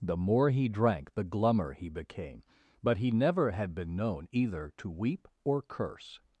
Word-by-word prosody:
The - - -2
more 110 +11 +5
he 130 -2 +3
drank 105 -8 +1
the 105 - -2
glummer 105 -5 +2
he 85 +4 -10
became, 75 - -11 0.4
but 120 -2 +3
he 125 +4 +1
never 140 - +4
had 95 -3 -4
been 85 -1 -6
known 95 -5 -3
either 95 -12 -1
to 100 - -9
weep 115 - -3 0.2
or 140 0 +1
curse. - - -8
110 Hz, 180 wpm, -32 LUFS, 90-125 Hz, 0.4 s, more